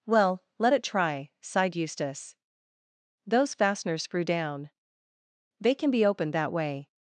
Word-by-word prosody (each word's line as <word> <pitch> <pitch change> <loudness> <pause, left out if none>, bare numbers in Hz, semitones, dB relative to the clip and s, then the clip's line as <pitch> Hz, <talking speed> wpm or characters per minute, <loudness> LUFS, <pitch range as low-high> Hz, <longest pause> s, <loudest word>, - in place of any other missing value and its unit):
"Well, 195 -5 +4
let 235 +5 +4
it 280 - +4
try," 155 -8 -1
sighed 185 -2 0
Eustace. 155 -4 -5 0.9
"Those 260 +7 +3
fasteners 200 -6 0
screw 175 -1 -3
down; 150 -4 -3 0.9
they 240 +3 +4
can 290 -1 0
be 225 -4 +4
opened 175 -6 +1
that 155 -2 0
way. 145 -4 -4
175 Hz, 135 wpm, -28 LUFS, 155-210 Hz, 0.9 s, Well